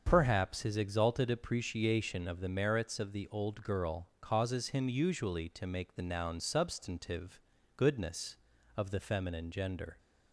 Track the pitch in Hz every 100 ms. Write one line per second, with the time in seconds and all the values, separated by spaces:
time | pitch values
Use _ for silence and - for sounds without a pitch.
0 | - 175 127 101 95 - 117 104 101 107
1 | 107 117 120 120 - 120 - 113 110 113
2 | - 95 87 87 95 95 104 113 113 -
3 | 101 101 98 104 104 104 107 98 85 85
4 | 85 _ - 110 117 123 - 135 131 123
5 | 175 165 104 85 82 - 92 92 90 -
6 | 87 87 85 85 - 151 170 - - 87
7 | - 87 90 - _ _ _ - 135 131
8 | 82 - - - _ _ _ - 95 95
9 | - 101 92 82 85 98 95 87 82 -
10 | _ _ _